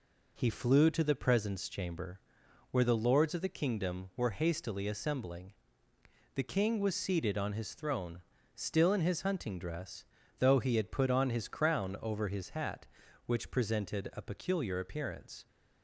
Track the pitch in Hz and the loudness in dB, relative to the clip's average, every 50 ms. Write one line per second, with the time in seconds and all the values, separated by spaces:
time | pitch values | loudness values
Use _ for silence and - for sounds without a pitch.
0 | _ _ _ _ _ _ _ - 131 117 - - - 120 135 143 156 160 - - | _ _ _ _ _ _ _ -2 -2 -2 -2 0 2 6 6 6 6 6 4 2
1 | 156 147 147 - - - 123 117 104 101 98 90 - - - - 90 87 85 85 | 0 0 0 2 4 4 4 4 4 0 -4 -4 -6 -8 -4 -4 -4 -4 -4 -6
2 | 85 87 92 - _ _ _ _ _ _ - - _ _ - 127 123 117 117 110 | -8 -8 -10 -14 _ _ _ _ _ _ -20 -20 _ _ 2 2 4 4 4 4
3 | 110 120 127 143 160 151 - 170 170 180 _ - 156 131 117 101 98 90 90 92 | 4 4 4 4 4 2 0 -4 -4 -6 _ -2 -2 -2 0 0 0 -2 -2 -4
4 | 92 92 _ - 123 117 98 - 156 170 160 - - 120 98 98 98 104 104 - | -8 -10 _ -2 -2 -2 0 0 0 0 0 -2 -4 -4 -4 -2 -2 -4 -4 -4
5 | - 151 147 135 101 87 87 87 92 98 - _ _ _ _ _ _ _ _ _ | -4 -4 -4 -4 -4 -6 -8 -10 -10 -14 -18 _ _ _ _ _ _ _ _ _
6 | _ - _ _ _ _ _ 147 131 - - 190 208 226 233 208 196 202 185 - | _ -20 _ _ _ _ _ -6 -6 -2 0 0 2 2 2 2 0 0 0 0
7 | - - 185 165 127 107 95 101 98 104 101 110 113 - - - - 151 135 104 | -2 0 0 2 2 2 0 2 0 0 -2 -2 -4 -6 -8 -6 -4 -2 -2 -2
8 | 90 85 85 87 - _ _ _ _ _ _ - - - - 160 165 180 202 202 | -2 -6 -8 -12 -14 _ _ _ _ _ _ -8 -8 0 4 4 6 6 4 4
9 | 156 175 180 - - 196 202 180 - - 95 87 95 87 82 85 95 - - - | 2 2 0 0 -2 -2 -2 -2 -4 -4 -4 -4 -4 -4 -6 -6 -8 -10 -12 -16
10 | - _ _ _ _ _ _ _ 131 131 139 131 104 127 117 110 104 - - - | -16 _ _ _ _ _ _ _ 4 6 6 4 4 2 2 2 0 0 0 0
11 | 135 123 127 131 135 131 117 117 - - - - 151 160 160 123 98 92 95 - | 2 2 2 2 2 2 0 -2 -4 -6 -4 -2 0 0 2 0 -2 -2 -4 -4
12 | - 113 107 101 107 92 98 98 90 - - 160 147 104 90 - - - - - | -4 -4 -2 0 -2 -2 -2 -4 -4 -6 -6 -6 -4 -4 -6 -8 -14 -20 -20 -20
13 | - - - - _ - 120 117 - - - 131 113 98 113 107 101 - - 101 | -20 -20 -20 -16 _ -2 -2 -2 -2 -2 0 0 0 2 0 -2 0 -2 -4 -4
14 | 98 - - 107 - - 101 - - - 185 175 131 95 92 92 92 - - 151 | -6 -6 -10 -10 -10 -10 -10 -6 -2 -2 -2 0 0 -2 -2 -2 -4 -4 -6 -6
15 | 143 104 85 80 - - - - - _ _ _ _ _ _ _ | -6 -4 -6 -8 -12 -14 -16 -16 -18 _ _ _ _ _ _ _